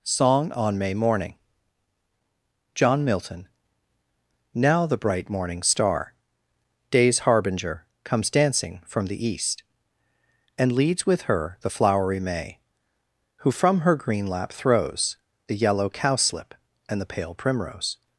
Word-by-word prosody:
SONG 130 - +3
ON 105 -4 -1
MAY 95 -1 -2
MORNING 110 -3 0 1.4
John 135 +4 +3
Milton 90 -5 -3 1.0
Now 155 +8 +3
the 125 -5 0
bright 95 -5 -2
morning 90 -3 -5
star. 90 - +2 0.7
Day's 125 -1 +5
harbinger. 100 -6 0 0.2
Comes 115 -3 -1
dancing 145 -10 +2
from 100 +5 -4
the 100 +4 -5
East, 110 - -2 1.0
and 130 -1 +3
leads 155 +7 +1
with 185 -3 +2
her 90 +1 -2
The - - -3
flowery 100 -2 +2
May, 90 -3 -6 0.8
who 140 - +2
from 180 +8 +3
her 175 +1 +4
green 110 -8 -3
lap 90 -1 -6
throws - - +1 0.3
The 105 - -3
yellow 100 -2 +1
cowslip 135 +1 0 0.3
and 105 - -3
the 95 - -6
pale 85 -1 -8
primrose. 125 -4 -3
110 Hz, 125 wpm, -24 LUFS, 95-130 Hz, 1.4 s, Day's